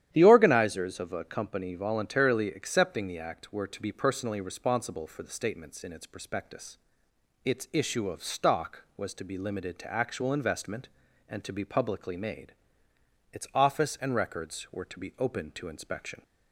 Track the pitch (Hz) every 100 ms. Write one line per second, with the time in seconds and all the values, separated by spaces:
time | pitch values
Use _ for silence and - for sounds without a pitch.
0 | _ 156 185 233 196 120 110 98 90 -
1 | 87 87 78 - 104 98 92 87 101 110
2 | 101 135 135 113 107 - - 185 180 120
3 | 95 85 82 82 - 104 95 - 107 -
4 | 135 - 120 104 92 - 127 123 - 87
5 | 78 - 90 - 117 82 76 - 95 80
6 | - 90 - 101 - - - - _ _
7 | _ _ _ _ 131 123 - 160 127 123
8 | 98 80 - - 170 101 80 - _ -
9 | 101 - 92 95 101 98 90 87 - 110
10 | - - 127 143 110 90 - 107 - _
11 | _ _ _ 107 - 98 98 - 113 95
12 | - 90 107 73 - _ _ _ _ _
13 | _ _ _ - - 131 139 - 147 -
14 | 135 120 92 - 80 - - 92 90 90
15 | 92 - 123 101 78 - 87 76 - -
16 | - - _ _ _